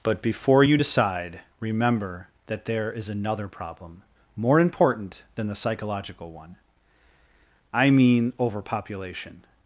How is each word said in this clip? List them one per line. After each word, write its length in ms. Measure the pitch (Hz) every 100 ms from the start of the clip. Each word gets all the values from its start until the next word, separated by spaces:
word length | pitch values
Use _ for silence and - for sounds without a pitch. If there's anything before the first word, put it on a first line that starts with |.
"But 180 | - 104
before 420 | 117 107 - 135
you 160 | 139
decide, 640 | 147 143 - 104 90 87 82 _ _
remember 680 | 110 110 120 117 98 87 92 _ -
that 180 | 107
there 260 | - 113 110
is 180 | 113 101
another 380 | 104 104 107 98
problem, 560 | - 85 82 87 87 _ _ _
more 240 | - 117 151
important 640 | 175 - 160 113 98 - _
than 120 | - 107
the 80 |
psychological 760 | 101 117 110 104 101 92 - 85
one. 260 | 82 80 92 _ _ _ _ _ _ _ _ _ _ _
I 180 | 117 135
mean 420 | 135 127 120 120 -
overpopulation. 1040 | 123 104 - 107 - 101 92 90 - 87 _ _